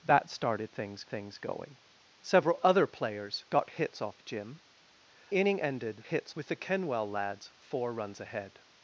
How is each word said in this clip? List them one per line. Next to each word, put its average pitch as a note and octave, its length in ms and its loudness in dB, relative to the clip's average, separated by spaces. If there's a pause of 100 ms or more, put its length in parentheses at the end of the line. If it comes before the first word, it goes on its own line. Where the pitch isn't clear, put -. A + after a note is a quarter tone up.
That - 260 6
started A2 420 -2
things G2+ 340 -8
things G2+ 320 -8
going. - 400 -8 (440)
Several E3+ 420 4
other F#3 240 8
players G#2 640 -6
got - 200 2
hits - 300 -4
off G#2 240 -8
Jim, A2+ 360 -8 (720)
inning G3 280 2
ended A#2+ 420 -4
hits - 320 -4
with D3+ 140 -10
the D#3+ 80 -2
Kenwell C#3+ 520 -2
lads G2+ 480 -6
four B2 360 -4
runs G#2 260 -8
ahead. G2 420 -8 (240)